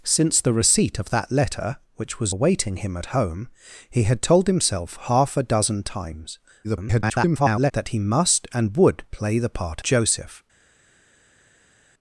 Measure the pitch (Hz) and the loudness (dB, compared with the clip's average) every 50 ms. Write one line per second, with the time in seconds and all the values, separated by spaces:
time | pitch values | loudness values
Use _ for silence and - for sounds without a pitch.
0 | _ - - - 160 165 - - - 131 113 113 113 - - - 196 - - - | _ 0 2 2 2 4 2 2 2 2 2 4 4 4 4 4 2 0 0 -6
1 | 95 - - 113 - - 120 143 135 - - - 90 104 - - _ _ _ - | -4 -2 -2 -2 -2 0 0 0 0 0 -2 -4 -6 -6 -6 -8 _ _ _ -10
2 | 113 - - - 117 98 95 95 127 175 196 - - 104 95 92 107 98 90 87 | -8 -8 -4 -4 -4 -4 0 2 2 2 2 2 -2 -4 -4 -4 -6 -6 -6 -6
3 | 85 - - 151 113 87 80 92 120 - - _ - - - - - _ - 123 | -8 -2 -2 0 0 0 -4 -8 -10 -12 -16 _ -20 -20 -20 -20 -20 _ 0 0
4 | 110 95 127 110 - - 165 180 185 202 190 170 - - 101 87 87 80 - - | 2 2 0 0 2 4 4 4 4 2 0 0 0 0 -2 -4 -6 -8 -12 -12
5 | - - 123 123 139 135 - 143 127 - 120 107 101 - 107 101 95 - - 104 | -4 0 2 2 2 2 0 -4 -2 0 0 0 2 0 -2 -4 -4 -6 -8 -8
6 | 87 82 78 78 80 - - _ _ _ - _ - 107 110 87 92 - 123 117 | -8 -8 -12 -12 -14 -16 -18 _ _ _ -20 _ -6 -6 -4 -4 -2 0 0 2
7 | 107 110 - 123 117 170 160 131 143 123 107 107 135 143 - 117 107 - - 107 | 2 0 0 2 2 2 2 2 2 2 4 2 2 0 0 -2 -4 -2 -4 -2
8 | 101 101 110 151 175 170 - - - - - 123 113 101 101 160 190 143 - - | 0 2 2 2 2 2 0 0 -2 -4 -4 -2 -2 0 4 4 4 4 4 2
9 | - _ - - 107 107 107 120 117 117 _ - 95 82 82 - - - 131 120 | -12 _ -10 -6 -4 -2 0 0 -2 -2 _ -6 -8 -6 -8 -8 -2 0 2 2
10 | 113 - - - 92 - - - _ _ _ _ _ _ _ _ _ _ _ _ | 2 0 -2 -4 -6 -16 -18 -20 _ _ _ _ _ _ _ _ _ _ _ _
11 | _ _ _ _ _ _ _ _ _ _ _ _ _ _ _ _ _ _ _ _ | _ _ _ _ _ _ _ _ _ _ _ _ _ _ _ _ _ _ _ _